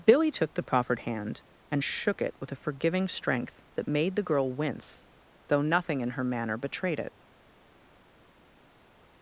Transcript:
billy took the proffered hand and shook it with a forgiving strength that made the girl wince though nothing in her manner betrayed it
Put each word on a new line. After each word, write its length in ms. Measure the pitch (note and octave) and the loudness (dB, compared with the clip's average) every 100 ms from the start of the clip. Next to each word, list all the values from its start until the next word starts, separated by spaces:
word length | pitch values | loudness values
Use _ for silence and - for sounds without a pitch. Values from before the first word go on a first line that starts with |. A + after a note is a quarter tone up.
billy 260 | - C4+ D#4+ | 8 6 4
took 220 | - D#3 | 0 -2
the 100 | - | -2
proffered 360 | B2+ B2+ B2 A#2+ | 0 0 2 -2
hand 420 | - A2 G#2+ - - - - | -2 -4 -4 -8 -12 -20 -4
and 140 | C#3+ | -2
shook 400 | - - - - | -2 -2 -2 0
it 140 | - - | -4 -4
with 120 | C3 | -12
a 100 | C#3 | -6
forgiving 460 | - C#3 E3 F#3 F#3+ | -6 -2 0 0 -2
strength 560 | - - B2+ - - - - | -2 -2 -2 -2 -10 -8 -6
that 120 | - | 0
made 280 | D3 F3 F#3+ | 0 2 0
the 80 | |
girl 260 | F3+ D3 C3 | 2 2 2
wince 560 | B2+ D3+ F#2+ - - - - - - - | -2 -4 -4 -10 -14 -20 -20 -20 -20 0
though 140 | C#3+ | 2
nothing 380 | D3+ F3 F3 C#3 | 4 2 0 -2
in 120 | A#2+ | -2
her 120 | B2+ | -2
manner 320 | B2+ A#2+ A2+ A2+ | -2 -2 -2 -2
betrayed 420 | C#3 - F#3 D#3 | -4 -4 -4 -4
it 120 | - - - - - - - - - - - - - - - - - - - - - - | -6 -10 -20 -20 -20 -20 -20 -20 -20 -20 -20 -20 -20 -20 -20 -20 -20 -20 -20 -20 -20 -20